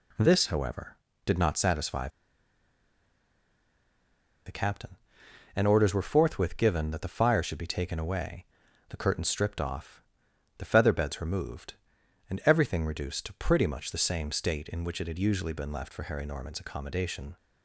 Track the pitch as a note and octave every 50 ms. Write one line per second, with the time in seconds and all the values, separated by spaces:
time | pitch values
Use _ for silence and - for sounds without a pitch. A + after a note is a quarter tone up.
0 | _ _ - - A2 D#3 F3+ - - - E2 D2 C2+ A#1+ - - - - - _
1 | _ _ _ _ _ - F#2 F2 F2 D#2 - - - F#2+ E2+ D#2 D2 - - C#2
2 | B1+ C2+ _ _ _ _ _ _ _ _ _ _ _ _ _ _ _ _ _ _
3 | _ _ _ _ _ _ _ _ _ _ _ _ _ _ _ _ _ _ _ _
4 | _ _ _ _ _ _ _ _ _ - - - - G2+ G2 - - - - _
5 | _ _ _ _ - - - - - - - G2 G2+ G#2 G#2 G#2+ G#2+ G2 F#2+ G2
6 | F2+ - - D3+ D#3+ D#3+ - - F#2 E2 - - A2+ A2 F2 D#2+ D#2 D#2 D#2+ D#2
7 | - - - - A2+ A#2+ A#2 F2+ E2 - E2 D2+ E2+ - - - F2+ - E2+ D#2+
8 | D#2+ E2 F#2+ F2+ D#2+ E2 D#2+ F2 - _ _ _ _ _ _ _ _ _ - -
9 | - G2 - - E2 - - - G2+ G2+ - - D2 C2+ C2+ C2+ - - - -
10 | _ _ _ _ _ _ _ _ _ _ _ - E2+ - - A2 A2 A#2+ F#2 -
11 | D#2 D2+ - - E2 D#2+ G2 F#2+ C#2+ - A#2 - - - - _ _ _ _ _
12 | _ _ _ _ _ - F#2+ G2 - - D#3 E3 D3+ - - E2+ D#2+ D#2 D#2 -
13 | C#2+ C2+ - - - - - _ - - F2+ E2+ - D#2 - C2+ - - - -
14 | - - F2+ E2+ D2+ D2 - - - F2+ D#2+ D2 D2+ - - E2 E2+ E2+ E2 -
15 | E2+ E2 D#2+ F2 F#2+ G#2+ G#2 F#2 F2 E2 D#2+ D2 C#2+ D2 D2 C2+ C2+ - - -
16 | - - D#2 C#2+ D2 D2 C#2+ C2+ C2 D2+ D2+ - - - - D2 C#2 C#2+ D#2+ F2+
17 | F#2 F2 - - C2+ D2 - _ _ _ _ _